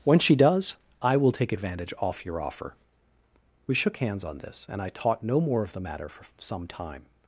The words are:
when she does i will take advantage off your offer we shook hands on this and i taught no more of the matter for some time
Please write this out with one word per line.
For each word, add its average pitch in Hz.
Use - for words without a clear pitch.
when 156
she -
does 175
i 131
will 135
take 127
advantage 90
off -
your 82
offer -
we 135
shook -
hands 101
on 73
this -
and 101
i 92
taught -
no 123
more 127
of 92
the 95
matter 80
for -
some 87
time 76